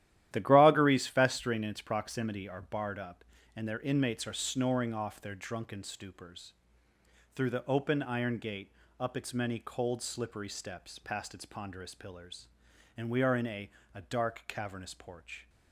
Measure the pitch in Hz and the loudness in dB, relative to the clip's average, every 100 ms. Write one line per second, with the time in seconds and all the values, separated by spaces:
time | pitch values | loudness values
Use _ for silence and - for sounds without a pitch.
0 | _ _ _ 120 98 139 156 151 147 131 | _ _ _ -4 8 12 12 10 6 6
1 | - - 127 - 123 113 107 101 - 107 | 4 4 4 4 -2 -2 -2 -6 -2 -2
2 | - - 110 104 95 92 92 107 104 98 | -2 -4 -4 -4 -8 -10 -8 -4 -4 -6
3 | 92 90 - - - - 110 110 135 143 | -10 -14 -20 -20 -16 -8 -4 -4 0 2
4 | 131 110 - 104 - 131 127 127 120 110 | 2 0 -6 -4 -4 0 2 2 0 -2
5 | 107 - 104 98 - 117 113 101 - - | -6 -6 -12 -10 -6 -6 -6 -10 -10 -12
6 | 98 - 87 87 - _ _ _ _ _ | -14 -14 -16 -16 -18 _ _ _ _ _
7 | _ - _ - 131 123 - 135 135 147 | _ -20 _ -2 -2 -2 0 0 2 0
8 | 123 120 120 117 110 98 98 - - _ | 0 0 0 -2 -4 -8 -10 -20 -20 _
9 | 127 131 - 123 120 113 - - 120 123 | -4 -4 -6 -2 -2 -4 -6 -4 -2 -2
10 | - - 113 107 101 - - 87 - - | -6 -6 -6 -6 -8 -10 -10 -12 -14 -16
11 | - 104 - 98 - 110 101 92 90 - | -6 -6 -6 -14 -12 -10 -10 -10 -12 -14
12 | 101 90 87 - - _ - - - - | -14 -14 -16 -18 -20 _ -20 -20 -18 -8
13 | 117 123 131 123 117 101 101 - _ 101 | -2 2 4 4 0 -4 -10 -16 _ -18
14 | 87 123 113 - - - 104 95 90 - | -4 0 0 -2 -10 -6 -6 -8 -12 -14
15 | - 85 - - - _ _ | -16 -16 -16 -16 -18 _ _